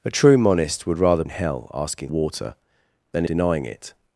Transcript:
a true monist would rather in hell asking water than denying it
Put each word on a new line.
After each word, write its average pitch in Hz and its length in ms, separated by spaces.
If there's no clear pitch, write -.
a 131 60
true 143 260
monist 95 520
would 85 100
rather 87 260
in - 60
hell 71 440
asking 71 360
water 76 460
than 85 120
denying 85 380
it - 300